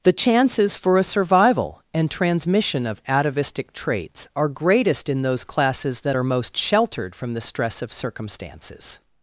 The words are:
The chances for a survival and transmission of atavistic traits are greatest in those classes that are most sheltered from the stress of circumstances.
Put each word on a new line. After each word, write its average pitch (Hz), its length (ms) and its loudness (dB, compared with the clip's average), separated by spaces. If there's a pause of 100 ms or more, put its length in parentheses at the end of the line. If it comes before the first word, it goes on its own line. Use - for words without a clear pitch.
The 185 100 6
chances 233 600 2
for 185 220 2
a 190 60 4
survival 185 800 2 (100)
and 160 160 0
transmission 175 800 0
of 107 200 -6
atavistic 139 640 0
traits - 640 -6
are 151 140 0
greatest 180 600 0
in 135 120 0
those 131 220 -2
classes 135 560 -2
that 139 180 -2
are 127 80 0
most 127 340 -2
sheltered 208 600 -2
from 120 160 -8
the 117 80 -4
stress - 420 -4
of 120 100 -10
circumstances. - 1080 -12 (220)